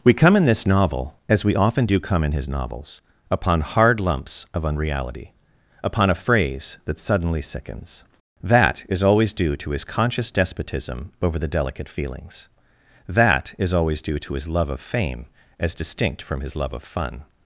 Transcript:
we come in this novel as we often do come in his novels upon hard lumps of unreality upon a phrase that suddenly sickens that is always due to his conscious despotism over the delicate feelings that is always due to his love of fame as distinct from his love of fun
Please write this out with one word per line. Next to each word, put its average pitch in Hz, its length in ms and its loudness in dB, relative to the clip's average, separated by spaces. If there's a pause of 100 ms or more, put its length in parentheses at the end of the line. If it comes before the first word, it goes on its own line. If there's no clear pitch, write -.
we 120 120 8
come 180 200 8
in 190 100 4
this 113 200 4
novel 80 520 2 (120)
as 107 160 4
we 104 100 4
often 113 300 2
do 98 140 2
come 87 240 0
in 73 80 0
his 69 180 -4
novels 65 520 -8 (280)
upon 87 320 2
hard 113 380 2
lumps 87 520 -4
of 82 140 -4
unreality 76 680 -4 (480)
upon 98 260 2
a 90 60 4
phrase 78 680 0
that 80 120 -4
suddenly 85 460 0
sickens - 600 -10 (380)
that 98 480 2
is 95 140 2
always 104 320 4
due 78 220 0
to - 120 -10
his 73 140 -2
conscious 120 480 -2
despotism - 800 -4 (100)
over 85 160 0
the 78 100 -2
delicate 71 400 -4
feelings 71 600 -10 (600)
that 92 520 2
is 90 160 2
always 80 260 2
due 73 160 -4
to - 160 -8
his 73 140 -6
love 82 240 -2
of 65 80 -6
fame 64 480 -6 (320)
as 82 160 -2
distinct - 480 -4
from 69 180 -6
his 69 140 -8
love 69 180 -4
of 64 80 -10
fun 69 420 -8 (220)